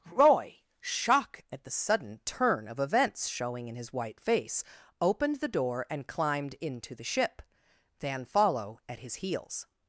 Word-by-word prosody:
Roy, 290 +3 +6 0.2
shock - - +2
at - - -13
the - - -15
sudden 115 - 0
turn 240 - +2
of 115 +4 -10
events 230 - +2
showing 120 -1 -4
in 115 - -10
his 120 +1 -10
white 120 -4 -6
face, 230 0 +1 0.4
opened 295 0 +2
the 295 +2 -3
door 125 - -1
and 140 -4 -6
climbed 145 -3 -1
into 130 - -8
the - - -15
ship. - - 0 0.6
Van 135 -3 -4
follow 120 - +2
at 120 -1 -10
his 125 -3 -7
heels. 190 -2 -5
140 Hz, 160 wpm, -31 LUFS, -, 0.6 s, Roy